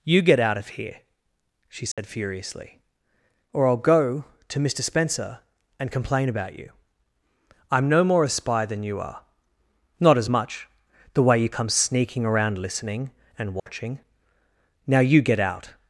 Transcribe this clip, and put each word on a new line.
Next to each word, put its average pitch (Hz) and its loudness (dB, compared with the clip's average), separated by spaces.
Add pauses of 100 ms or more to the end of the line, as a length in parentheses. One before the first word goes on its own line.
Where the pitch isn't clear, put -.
"You 175 2
get 165 4
out 110 0
of - -12
here," - -12 (680)
she - -12
said 107 -10
furiously, - -10 (720)
"or 139 2
I'll 123 2
go 147 2 (240)
to - -4
Mister 139 -2
Spencer 120 -4 (380)
and 131 -6
complain 135 -2
about 104 -6
you. - -16 (1000)
I'm 135 2
no 165 4
more 180 4
a 135 2
spy 113 -2
than 104 -6
you 101 -4
are. - -12 (760)
Not 156 6
as 113 0
much! - -2 (460)
the 143 4
way 123 6
you 113 2
come 117 -4
sneaking 123 0
around 107 0
listening 107 -8 (280)
and 101 -6
watching! 113 -10 (840)
Now 135 4
you 135 6
get 107 0
out." 92 -4 (200)